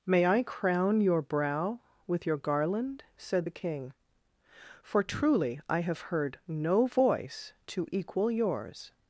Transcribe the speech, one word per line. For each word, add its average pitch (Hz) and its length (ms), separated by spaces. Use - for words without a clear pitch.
"May 180 200
I 196 180
crown 190 580
your 175 200
brow 147 580
with 175 180
your 156 120
garland?" 185 640
said 175 280
the 165 80
king. 143 420
"For - 200
truly, 170 680
I 165 120
have 170 200
heard 143 340
no 170 400
voice - 680
to - 220
equal 196 400
yours." 170 600